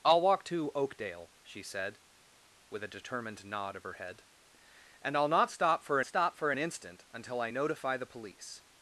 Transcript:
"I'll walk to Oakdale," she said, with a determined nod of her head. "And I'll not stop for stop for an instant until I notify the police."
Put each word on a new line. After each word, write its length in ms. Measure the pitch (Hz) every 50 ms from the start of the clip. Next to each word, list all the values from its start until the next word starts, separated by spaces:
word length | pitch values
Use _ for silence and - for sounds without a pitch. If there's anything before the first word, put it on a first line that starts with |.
| -
"I'll 180 | 147 165 175
walk 220 | 175 190 196 185 -
to 260 | - 175 170 151 139 -
Oakdale," 580 | 143 139 135 - - 113 98 85 87 85 - - -
she 200 | - - - 104
said, 380 | 92 - - 98 95 104 110 - - - - - - - - - - - - - - -
with 140 | - 104
a 40 | 101
determined 580 | 98 101 101 - - 127 123 117 110 104 95 98
nod 300 | 101 104 104 101 98 98
of 80 | 95
her 100 | - 95
head. 300 | 87 - 95 90 101 - - - - - - - - - - - - - - - - -
"And 160 | - 139 143
I'll 120 | 147 147 147
not 220 | 160 185 233 226
stop 320 | - - 185 165 165 -
for 180 | - - 147 135 127
stop 300 | - - 190 170 175 -
for 160 | - 160 147
an 60 | 139
instant 480 | 131 151 170 - - - - 87 90 - -
until 280 | - 117 110 120 127 123
I 120 | 117 117
notify 480 | 120 131 143 156 156 - - 131 131
the 100 | 127 127
police." 560 | - - 120 110 98 87 - - - - - - - - -